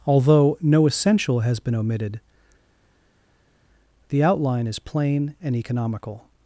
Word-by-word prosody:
Although 145 +1 +5
no 155 0 +5
essential 150 - +1
has 120 0 -1
been 120 +2 -4
omitted, 110 -1 -4 1.9
the 145 +1 0
outline 135 -10 +1
is 110 0 -7
plain 145 -1 -3
and 135 -6 -3
economical. 115 -2 -6
130 Hz, 110 wpm, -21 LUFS, 115-150 Hz, 1.9 s, Although